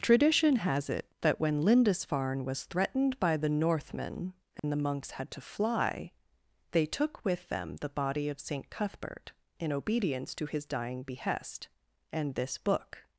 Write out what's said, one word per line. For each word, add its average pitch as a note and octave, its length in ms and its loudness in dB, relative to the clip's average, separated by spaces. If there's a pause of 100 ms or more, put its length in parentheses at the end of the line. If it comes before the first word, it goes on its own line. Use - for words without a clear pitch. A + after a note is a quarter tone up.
Tradition C#4+ 540 6
has D#3+ 340 0
it - 220 -4 (100)
that D#3 200 2
when D3+ 200 2
Lindisfarne D3+ 840 2
was C3 180 -6
threatened B3+ 560 0
by E3 160 4
the D3+ 140 2
Northmen D#3 800 0 (240)
and D3 160 -2
the D3 40 0
monks C#3+ 360 -2
had - 200 -8
to - 100 -10
fly, G3+ 720 -2 (600)
they D#3 140 4
took - 360 -2
with - 280 -2
them F2+ 260 -4
the D3 140 -6
body C#3+ 400 -2
of C#3 100 -8
Saint - 300 -6
Cuthbert, - 600 -8 (260)
in D#3 160 -2
obedience C#3+ 640 -2
to D3+ 100 -4
his D3 180 -4
dying B2+ 380 -4
behest, - 680 -6 (420)
and D3 240 -2
this B2+ 220 -4
book. - 480 -2 (160)